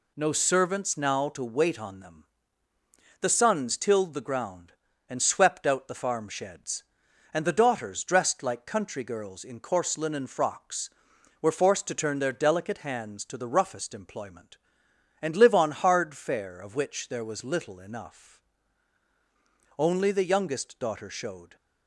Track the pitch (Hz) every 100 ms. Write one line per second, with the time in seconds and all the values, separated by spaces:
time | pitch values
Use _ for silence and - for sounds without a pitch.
0 | _ - 151 147 - 180 180 196 190 -
1 | 143 135 143 143 120 117 170 131 107 95
2 | 92 80 _ _ _ _ _ _ _ _
3 | _ _ 185 - 233 175 123 - - 196
4 | 185 143 127 131 107 90 85 _ _ _
5 | _ 127 - - 185 - 147 135 - 127
6 | 127 117 107 - 104 85 - - _ _
7 | _ _ _ 156 156 165 240 220 107 95
8 | - 180 - - 131 120 - 220 202 143
9 | 113 113 104 92 120 117 - 180 160 -
10 | 156 151 127 - 127 - _ - - _
11 | _ _ _ _ 160 156 185 196 - 151
12 | 151 143 135 120 147 170 165 196 147 123
13 | 107 104 - 123 123 151 185 - - 110
14 | 92 117 101 85 76 - _ _ _ _
15 | _ _ 156 165 233 196 156 139 190 180
16 | 160 139 - 123 95 90 98 117 139 -
17 | - 123 113 104 123 165 - 92 95 117
18 | 90 - - _ _ _ _ _ _ _
19 | _ _ _ _ _ _ _ - 160 185
20 | 196 196 180 190 185 127 - - 117 101
21 | 101 - 113 92 85 _ _ _